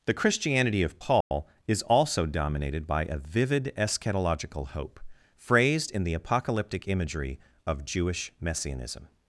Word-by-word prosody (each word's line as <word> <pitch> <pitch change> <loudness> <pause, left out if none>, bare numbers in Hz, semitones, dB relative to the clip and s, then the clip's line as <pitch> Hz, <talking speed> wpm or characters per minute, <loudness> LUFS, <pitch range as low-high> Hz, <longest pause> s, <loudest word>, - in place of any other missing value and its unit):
The - - +3
Christianity 135 - +3
of 85 - -2
Paul 75 +3 +1 0.2
is 110 -3 +1
also 120 - +4
dominated 75 0 -3
by 75 +1 0
a 80 -1 -5
vivid 130 - 0
eschatological 100 -6 -1
hope - - -10 0.3
phrased 125 - +4
in 100 -3 -3
the 85 -1 -1
apocalyptic 105 +1 -2
imagery 80 -8 -3 0.3
of 70 0 -3
Jewish 90 +2 -2
messianism. 75 -7 -5
90 Hz, 130 wpm, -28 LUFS, 75-120 Hz, 0.3 s, also